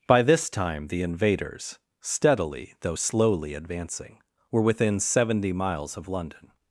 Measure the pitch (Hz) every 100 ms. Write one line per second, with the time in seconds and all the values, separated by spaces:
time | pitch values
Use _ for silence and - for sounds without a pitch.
0 | - 123 123 160 - - 90 76 73 87
1 | 87 85 107 98 - - - - _ _
2 | - - 151 123 80 71 - _ 90 80
3 | - 113 113 92 76 73 82 87 85 -
4 | - - _ _ _ 117 110 110 110 101
5 | - 127 113 110 98 90 95 80 73 -
6 | 90 92 80 - - _ _